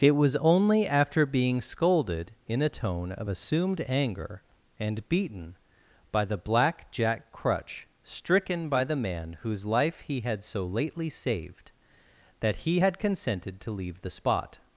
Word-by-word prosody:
It 145 +1 +8
was 145 -1 +4
only 195 +8 +5
after 145 +1 +4
being 125 -2 +2
scolded 120 - +1 0.2
in 120 +6 0
a 155 - +4
tone 90 -7 -4
of 100 +2 -7
assumed 165 - 0
anger, 130 -5 -2 0.4
and 110 +1 -3
beaten 100 - -2 0.5
by 105 -1 +2
the 105 0 -3
black 115 - +2
jack 115 -2 -1
crutch - - -3 0.2
stricken 175 -3 0
by 130 -1 +3
the 155 - -1
man 85 - -4
whose 105 -3 -4
life 120 +10 +2
he 135 -4 -4
had 110 -4 -3
so 100 -3 -3
lately 155 - -2
saved, 95 - -4 0.7
that 110 -2 +1
he 175 +2 +1
had 190 0 +3
consented 100 - -2
to 100 +4 -7
leave 90 -3 -7
the 95 - -7
spot. - - -1
125 Hz, 155 wpm, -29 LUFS, 100-160 Hz, 0.7 s, It